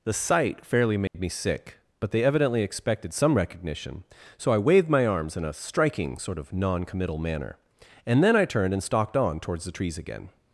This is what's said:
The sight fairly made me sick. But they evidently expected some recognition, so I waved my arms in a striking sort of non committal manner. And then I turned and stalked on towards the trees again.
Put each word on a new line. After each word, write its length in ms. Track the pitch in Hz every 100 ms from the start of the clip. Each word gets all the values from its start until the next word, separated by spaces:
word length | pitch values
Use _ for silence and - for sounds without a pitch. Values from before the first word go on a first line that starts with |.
The 100 | -
sight 520 | 104 - 175 - -
fairly 320 | - 120 120 104
made 240 | 98 87
me 80 | 90
sick. 520 | - 104 73 - - _ _
But 120 | 104
they 120 | 113
evidently 380 | 127 151 139 117
expected 500 | 101 - - 107 85
some 220 | - 151
recognition, 680 | 123 85 87 87 73 - 69 - - - -
so 140 | 139
I 60 | 110
waved 300 | 107 190 160
my 180 | 143 120
arms 300 | 92 78 87
in 80 |
a 80 | 78
striking 680 | 76 - - 151 - 76 62
sort 200 | - 87
of 140 | 71
non 340 | 92 95 90 87
committal 320 | 95 90 80
manner. 400 | 82 78 58 - _ _ - - -
And 180 | 120
then 140 | 196 226
I 80 | 185
turned 260 | 117 92
and 100 | 98
stalked 360 | - 113 107 139
on 220 | 110 78
towards 260 | - 85 92
the 60 |
trees 260 | - 92 80
again. 320 | 76 53 92 _ _